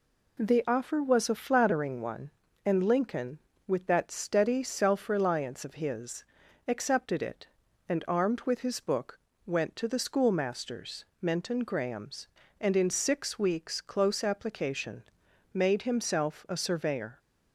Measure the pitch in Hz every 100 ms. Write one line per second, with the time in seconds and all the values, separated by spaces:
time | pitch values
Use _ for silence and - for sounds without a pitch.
0 | _ _ _ - 214 240 226 247 - 311
1 | 269 240 - 220 - 262 220 160 147 123
2 | 117 110 139 _ _ _ 202 190 190 254
3 | 247 151 123 156 _ _ - 185 185 175
4 | - - - 208 208 254 254 - 196 196
5 | - 208 190 165 131 127 143 143 156 113
6 | 120 - _ _ - _ - 240 - 262
7 | - 165 117 - - _ _ _ - 170
8 | - 175 190 240 - 247 254 - - 127
9 | - - _ _ - 170 156 - 226 254
10 | - 277 247 175 131 120 - 120 - -
11 | - _ 175 170 - 247 233 175 123 110
12 | 104 - - _ - _ 208 190 185 -
13 | - 285 - - 196 165 - - - -
14 | 196 196 214 202 220 - 143 135 123 120
15 | - _ _ _ _ 185 185 208 254 240
16 | - 170 151 - - 175 - 170 156 135
17 | 110 - _ _ _